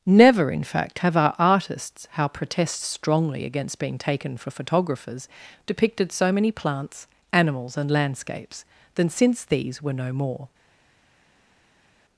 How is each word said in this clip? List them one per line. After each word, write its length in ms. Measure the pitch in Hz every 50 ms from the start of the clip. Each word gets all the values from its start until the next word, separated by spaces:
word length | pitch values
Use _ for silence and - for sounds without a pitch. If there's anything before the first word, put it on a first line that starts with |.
| _
Never, 440 | 185 190 208 240 262 247 202 156 127
in 140 | - - 143
fact, 360 | - - - - - _ -
have 160 | - 180 160
our 200 | 170 151 147 -
artists, 680 | - 170 180 196 190 - - - - - - _ - - _
how 180 | - - 147 143
protest 540 | - - 151 - - - 170 151 - -
strongly 600 | - - - - - 160 151 160 165 156 131 139 -
against 340 | 131 127 143 135 139 - _
being 200 | - 131 131 127
taken 380 | - - 143 139 - 139 131
for 140 | 120 - 139
photographers, 760 | - - 131 - 160 175 185 165 135 - - - 113 131 - _ - - - - - _ _
depicted 460 | - 196 - 220 214 - - 196 170
so 180 | - - 190 185
many 220 | 190 202 214 226
plants, 540 | 214 - - 156 143 139 143 - - - - _ _ _ _ _
animals 440 | - 175 170 156 139 127 123 127 -
and 140 | 147 143 143
landscapes, 720 | 147 147 143 139 135 - - - - - - _ - - - _ _ _ _ _ _
than 140 | - 175 165
since 340 | - - 240 247 240 -
these 400 | - _ 156 131 - 131 123 -
were 100 | 151 143
no 200 | 135 127 127 127
more. 360 | 127 135 143 131 123 - 131 - _ _ _ _ _ _ _ _ _ _ _ _ _ _ _ _ _ _ _ _ _ _ _ _ _ _ _ _ _ _ _ _ _